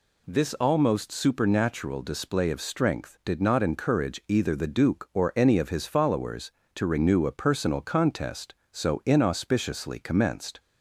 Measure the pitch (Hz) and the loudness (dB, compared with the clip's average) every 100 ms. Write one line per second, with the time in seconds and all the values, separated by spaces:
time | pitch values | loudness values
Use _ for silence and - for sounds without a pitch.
0 | _ _ - 92 151 - 123 160 135 107 | _ _ -4 -2 -2 -2 0 4 4 2
1 | - - 139 - 104 104 117 - 73 67 | -2 0 0 2 2 4 2 -2 -8 -6
2 | 65 76 - 95 87 71 - - 123 62 | -6 -8 -2 0 0 -2 -8 -2 0 -2
3 | - _ - 80 101 123 98 76 - 107 | -8 _ -6 0 2 2 0 -2 -2 -2
4 | 67 - - 107 92 73 78 73 135 85 | -2 -8 0 0 2 -2 -2 2 2 2
5 | - 98 90 - 131 98 76 82 - 147 | -6 -2 0 2 4 4 0 -6 -2 -2
6 | 151 76 62 58 - _ _ - 92 78 | 0 -2 -6 -10 -14 _ _ -4 -2 2
7 | 82 95 73 - 143 139 82 71 - 160 | 4 4 2 0 -2 0 -2 -4 -2 0
8 | 165 - 65 58 - _ _ - 82 73 | 0 -2 -8 -8 -16 _ _ -4 -2 -2
9 | - 147 107 85 - 127 - - - 62 | 2 2 2 -2 -2 -2 -2 -8 -10 -12
10 | - 87 104 57 - - _ _ | -2 0 0 -2 -14 -16 _ _